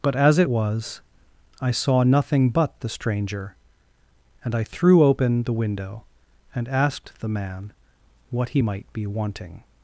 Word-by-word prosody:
But 140 -2 0
as 145 +3 +5
it 180 -4 +5
was, 110 -3 -3 0.6
I 130 -1 0
saw 130 +1 +2
nothing 135 0 +4
but 155 +3 -1
the 115 - -5
stranger, 100 -3 -5 0.9
and 120 -1 -4
I 115 - 0
threw 175 +7 +5
open 130 -4 +3
the 120 - -3
window 105 -1 -5 0.5
and 120 0 -4
asked 135 +1 -1
the 110 - -5
man 100 -1 -7 0.6
what 125 0 -2
he 140 - +1
might 105 -5 -3
be 110 -2 -6
wanting. 105 -2 -7
120 Hz, 155 wpm, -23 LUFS, 105-135 Hz, 0.9 s, as